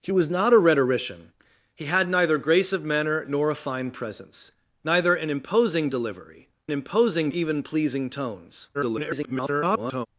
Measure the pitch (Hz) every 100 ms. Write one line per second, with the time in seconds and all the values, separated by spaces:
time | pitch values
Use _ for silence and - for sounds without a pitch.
0 | - 190 156 180 220 226 170 147 127 123
1 | - 90 85 _ _ _ _ - 147 180
2 | 180 180 170 151 147 170 190 185 151 151
3 | 156 156 139 143 151 147 143 131 131 123
4 | 113 104 - - - _ _ _ 156 170
5 | 175 175 156 143 - 220 233 165 151 127
6 | 117 90 - - - _ - 143 135 208
7 | 240 165 151 170 160 151 139 156 151 135
8 | 131 139 131 95 87 - - 143 127 113
9 | 151 160 143 131 131 143 170 208 226 127
10 | -